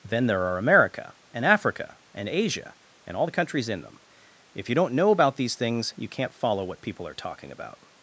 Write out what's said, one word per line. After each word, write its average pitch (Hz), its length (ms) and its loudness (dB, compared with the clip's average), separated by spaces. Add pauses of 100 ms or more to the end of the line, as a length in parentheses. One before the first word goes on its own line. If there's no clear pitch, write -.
Then 120 240 0
there 92 180 2
are 90 120 0
America, 127 560 4 (180)
and 120 140 -4
Africa, 196 520 2 (160)
and 101 140 -6
Asia, 175 480 -2 (300)
and 90 100 -10
all 135 120 0
the 165 60 -4
countries 131 380 -2
in 92 140 -4
them. - 180 -18 (540)
If 98 140 -8
you 120 60 0
don't 143 200 2
know 185 160 4
about 156 260 4
these 123 180 -2
things, 117 420 -2
you 107 120 -8
can't - 240 -6
follow 101 320 0
what 90 160 -8
people 92 260 -8
are 71 80 -12
talking 78 360 -12
about." 60 300 -14 (220)